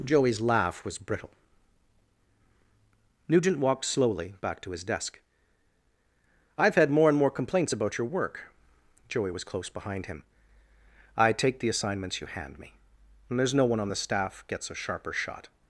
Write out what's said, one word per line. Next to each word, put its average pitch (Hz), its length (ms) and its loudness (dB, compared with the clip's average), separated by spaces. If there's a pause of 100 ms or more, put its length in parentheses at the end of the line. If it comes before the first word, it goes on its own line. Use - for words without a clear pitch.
Joey's 127 360 4
laugh 113 420 2
was 95 140 -10
brittle. - 340 -8 (2000)
Nugent 170 320 2
walked 131 260 0
slowly 101 560 0
back 92 200 -6
to 95 100 -12
his 87 120 -10
desk. 101 380 -6 (1400)
"I've 202 180 4
had 156 140 6
more 156 180 6
and 147 100 6
more 139 140 4
complaints 147 420 0
about 107 260 -2
your 120 100 -2
work." 156 460 -6 (540)
Joey 101 240 -2
was 90 140 -8
close - 260 -8
behind 98 360 -8
him. 80 180 -12 (920)
"I 113 180 6
take 131 260 0
the 117 100 0
assignments 98 520 -4
you 73 60 -12
hand 71 320 -12
me. - 140 -20 (560)
And 123 80 -2
there's 131 160 2
no 139 120 6
one 113 140 0
on 101 100 -2
the 98 80 -4
staff - 500 -4
gets - 240 -8
a 78 40 -12
sharper - 380 -6
shot." - 360 -8 (220)